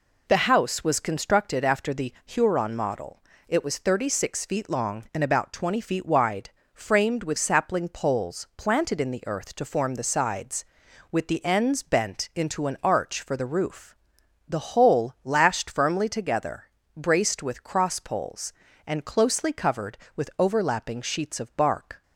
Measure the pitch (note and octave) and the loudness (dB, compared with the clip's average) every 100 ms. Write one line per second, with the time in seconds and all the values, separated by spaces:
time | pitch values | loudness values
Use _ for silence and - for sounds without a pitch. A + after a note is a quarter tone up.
0 | _ _ - F#3+ - B3 B2 - D#3+ D3 | _ _ 0 2 6 4 4 -2 -2 -2
1 | - D#3+ - G3+ - C3+ C3 C3+ - C#3 | -2 -6 2 0 2 0 2 2 -2 -4
2 | B2+ _ - - A#3 D#3 G#2+ A2+ G#2 G#2 | -6 _ -8 0 2 2 0 -2 -4 -4
3 | C#2 - _ _ _ E3+ C#3+ - - F#3+ | -12 -16 _ _ _ -2 0 -4 0 0
4 | C4+ - - - - G3 - D3 A2+ G#2+ | 0 -2 -2 -4 -4 -6 -2 -2 -2 -4
5 | - D#3 C#3 C3+ - - F3 A3 - F#3 | -8 -2 2 2 0 -6 -4 -4 -4 -6
6 | - D3 A#2 G2+ - _ _ _ - G#3 | 2 2 2 -2 -12 _ _ _ 2 2
7 | G#3+ A#3+ E3+ D3 - D#3 - F#3 E3+ - | 4 0 -4 -4 2 2 2 -4 -4 -2
8 | D#3+ B2 F2 - - - G#3+ B3 A#3 E3 | 2 2 -2 -8 -16 -6 0 0 0 -2
9 | C3 B2+ - G2+ - - C#3 D#3 C3 B2 | -2 -4 -6 -6 -8 -10 -4 -2 -2 -2
10 | A#2+ D3+ B2 G2 A2 - - _ _ - | -2 0 -2 -4 -8 -10 -10 _ _ -20
11 | - E3 D#3 E3 - F#3+ B3 C#4 - B2+ | -2 -2 0 -2 2 2 2 -2 2 2
12 | G#2+ F#2 - - D#3 - C#3+ C3+ F#3+ D#3+ | 2 -6 -8 -4 -4 -2 -4 -2 2 2
13 | - - - C3+ B2+ E3 E3+ - - _ | 2 -10 -6 -4 -2 -2 -2 -6 -20 _
14 | _ _ _ _ - D#3+ - A#3 B3 C3 | _ _ _ _ -8 -8 -2 6 6 6
15 | A#2 _ C3 D3 E3 - - - C#3+ F3+ | 2 _ -2 4 4 4 -6 0 2 2
16 | G#3+ A3+ F3 A2+ E2 - - _ _ - | -2 -4 -2 -2 -2 -12 -16 _ _ -6
17 | D#3+ E3 G#3 - C#3 A#2+ - F#3+ F#3 - | 2 2 2 -2 -6 -8 -4 0 0 -2
18 | - G#2+ C2+ - - _ _ _ - D#3 | -6 -6 -6 -8 -12 _ _ _ -6 -6
19 | - - A#3+ - D#4+ D4 D#3 A#2+ G#2 - | -2 2 4 2 -2 0 0 0 -6 -10
20 | - - D3 - F#3+ A3 E3 A#2 - A#2 | -14 -8 -6 0 2 2 0 -2 -4 -8
21 | - - D3+ - A2+ - D3 A2 _ - | -6 -6 -6 -8 -8 0 2 2 _ -20
22 | _ | _